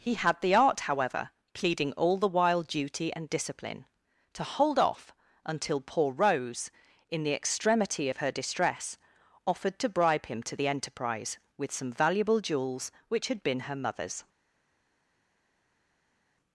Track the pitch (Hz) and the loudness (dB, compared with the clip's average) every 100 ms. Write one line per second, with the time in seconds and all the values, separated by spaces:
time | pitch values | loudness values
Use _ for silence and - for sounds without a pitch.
0 | 240 226 175 170 185 196 269 - - 139 | -2 2 2 2 4 6 4 2 -2 0
1 | 127 - - _ _ - 175 170 - - | 0 -2 -6 _ _ -4 -2 0 -2 2
2 | 170 190 202 175 175 175 165 156 143 - | 2 2 2 4 4 2 0 -4 -4 -4
3 | 165 - 160 156 - - - - - _ | -6 -6 -4 -4 -4 -8 -10 -10 -14 _
4 | _ _ _ - 160 - 302 277 - - | _ _ _ -10 -8 2 4 6 2 2
5 | - _ _ _ - 156 - 147 - - | -14 _ _ _ -8 -6 -2 -2 0 0
6 | 143 131 208 156 123 120 - _ _ _ | 0 4 4 4 -2 -8 -12 _ _ _
7 | _ 165 151 143 - - 214 226 196 - | _ -2 0 -2 -2 0 2 2 2 0
8 | 135 127 143 135 - - 170 135 - - | -2 0 -2 -2 -6 0 0 0 -12 -12
9 | _ _ _ _ - 175 196 190 254 185 | _ _ _ _ -4 -2 -2 -2 -2 4
10 | 165 156 - 113 - 135 139 143 135 - | 4 2 -2 -8 -6 -2 0 0 -6 -6
11 | 123 110 110 - _ - 139 - 131 120 | -6 -4 -8 -12 _ -8 -6 -4 -8 2
12 | 156 196 208 220 196 147 131 131 - _ | 2 4 2 0 2 -2 -2 -6 -10 _
13 | _ 226 - 233 - 127 127 139 123 - | _ -4 -2 -2 -2 -2 -4 -4 -4 -4
14 | 87 - - _ _ _ _ _ _ _ | -8 -8 -14 _ _ _ _ _ _ _
15 | _ _ _ _ _ _ _ _ _ _ | _ _ _ _ _ _ _ _ _ _
16 | _ _ _ _ _ | _ _ _ _ _